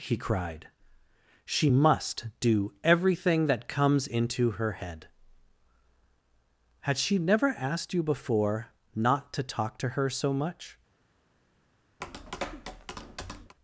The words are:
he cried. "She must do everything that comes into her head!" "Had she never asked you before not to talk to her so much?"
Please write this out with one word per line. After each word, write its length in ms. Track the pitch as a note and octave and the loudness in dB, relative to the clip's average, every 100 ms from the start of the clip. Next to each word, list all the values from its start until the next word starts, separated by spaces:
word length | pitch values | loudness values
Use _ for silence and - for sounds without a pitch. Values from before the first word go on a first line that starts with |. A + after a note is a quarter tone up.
he 160 | - A#2 | -2 -4
cried. 500 | - G2+ F2 D#2+ - _ - - _ _ _ _ | 0 -2 -2 -10 -16 _ -20 -20 _ _ _ _
"She 240 | - - D3+ | -6 0 4
must 600 | B2+ D#3 C#3 - - A2+ _ | 6 6 4 -2 -8 -10 _
do 320 | A#2+ G#2+ G2+ _ | 2 2 0 _
everything 640 | E3 E3+ F#3+ F3 F#3 E3 D3+ | 4 4 4 2 2 2 2
that 200 | A#2+ - | 0 -2
comes 400 | - C#3+ C#3+ C3+ | 2 4 4 2
into 440 | A#2 A#2 - A#2+ | -2 0 0 0
her 220 | G2+ A2 G2+ | 0 -4 -4
head!" 240 | F2 D#2+ - _ - - _ _ _ _ _ _ _ _ _ _ _ _ _ _ | -10 -10 -16 _ -20 -20 _ _ _ _ _ _ _ _ _ _ _ _ _ _
"Had 180 | - C3+ | -4 -2
she 180 | - G3 | 0 0
never 320 | E3 G#3+ C#4 | 2 2 2
asked 460 | - C3 E3 - | 0 -4 -4 -2
you 80 | F3+ | -2
before 720 | D#3 C#3 - A2 G#2 G#2+ A#2 _ _ | 0 -2 0 2 2 -2 -6 _ _
not 380 | A2 A2+ C#3 - | 0 2 2 -2
to 100 | - | -8
talk 360 | B2+ - A2 - | -6 -4 -4 -4
to 100 | B2+ | -4
her 220 | C3+ C3+ | -2 -2
so 240 | - C#3 | 0 -2
much?" 420 | C#3 D#3+ F3 - - _ _ _ _ _ _ _ _ _ _ _ _ - - - - - - - - - - - - - - - - | 0 -4 -6 -18 -20 _ _ _ _ _ _ _ _ _ _ _ _ -14 -14 -14 -10 -10 -10 -16 -16 -14 -14 -14 -14 -14 -16 -20 -20